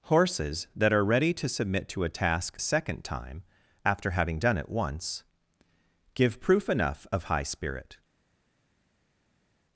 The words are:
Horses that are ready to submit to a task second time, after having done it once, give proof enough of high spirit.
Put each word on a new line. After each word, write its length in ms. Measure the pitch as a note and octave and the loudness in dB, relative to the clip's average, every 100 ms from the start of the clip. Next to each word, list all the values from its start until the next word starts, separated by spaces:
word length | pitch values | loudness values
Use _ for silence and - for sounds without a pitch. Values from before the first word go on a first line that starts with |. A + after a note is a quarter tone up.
Horses 600 | - D#3 F#3 - D2 E2 - | 4 4 4 0 -4 -4 -10
that 180 | - G#2+ | 2 4
are 120 | G#2+ | 6
ready 280 | G2+ A#2+ D#3+ | 4 4 2
to 140 | E3+ C3 | 0 -4
submit 380 | - G#2 F#2+ - | -2 -2 -2 -2
to 140 | - | -2
a 60 | E2+ | -2
task 480 | - F2+ E2 - - | 0 0 0 -4 -8
second 460 | - - - E2+ | -2 -2 -2 -8
time, 400 | - B1+ B1 D2+ - _ _ _ | -8 -8 -8 -14 -16 _ _ _
after 260 | G2+ G2+ G2+ | -2 0 -2
having 280 | F2+ E2 D#2+ | 0 0 0
done 200 | A#2+ F#2+ | 0 0
it 100 | A#1+ | -2
once, 540 | A2 E2 D2+ - - _ _ _ _ _ _ _ _ _ | -4 -4 -6 -10 -12 _ _ _ _ _ _ _ _ _
give 260 | - B2 - | 2 2 2
proof 280 | - G3 - | 2 2 2
enough 380 | D3+ D2 C#2 - | 0 0 -2 -4
of 120 | F#2+ | -6
high 200 | - D#2 | -2 -4
spirit. 540 | C#2+ - D#2 C2 - - _ _ _ _ _ _ _ _ _ _ _ _ _ _ _ _ _ | -4 -6 -6 -8 -12 -20 _ _ _ _ _ _ _ _ _ _ _ _ _ _ _ _ _